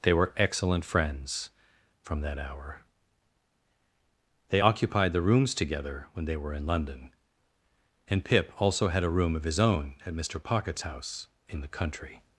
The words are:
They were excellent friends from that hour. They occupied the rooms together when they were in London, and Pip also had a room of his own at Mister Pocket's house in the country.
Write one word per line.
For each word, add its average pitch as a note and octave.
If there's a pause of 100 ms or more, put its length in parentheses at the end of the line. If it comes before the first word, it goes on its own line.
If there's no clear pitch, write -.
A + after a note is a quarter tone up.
They F2
were E2+
excellent F2+
friends C#2+ (500)
from D2+
that D2
hour. C#2 (1700)
They G2
occupied G2+
the F2
rooms B2
together C#2+
when E2
they D#2+
were D2
in D2
London, C#2+ (960)
and G2
Pip G#2
also G2
had F2+
a F2
room E2+
of D#2
his D#2+
own E2+ (100)
at F2
Mister D#2+
Pocket's -
house - (220)
in D#2
the C#2
country. - (140)